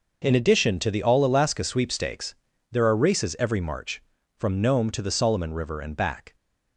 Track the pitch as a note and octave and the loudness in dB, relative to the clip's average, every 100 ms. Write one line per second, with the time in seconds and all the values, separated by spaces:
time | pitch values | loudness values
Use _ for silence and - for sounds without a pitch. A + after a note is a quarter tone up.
0 | _ _ C#3 B2+ A#2+ G#3+ A#2+ F#2 A2+ G2+ | _ _ 2 4 4 4 2 0 -2 0
1 | A2 C3 C3+ C3+ D3+ - F#2 B2+ B2 - | 2 4 4 2 0 -2 -4 -2 -2 -4
2 | C#2 - - _ _ _ _ A#2 A2+ A2 | -6 -6 -14 _ _ _ _ 2 2 4
3 | D#3+ G#3 F#2+ - A#2 A2 E2+ C2+ - - | 2 2 -4 -4 -2 -2 -2 -6 -8 -12
4 | _ _ _ _ G#2+ F#2+ A2+ C3+ A2 - | _ _ _ _ -2 0 2 2 0 -4
5 | G2 - A#2 G#2+ E2 D#2+ D#2 D#2 D2 D#2 | -4 0 0 0 -2 -6 -6 -8 -8 -4
6 | F#2 B1+ - _ _ _ _ | -4 -4 -16 _ _ _ _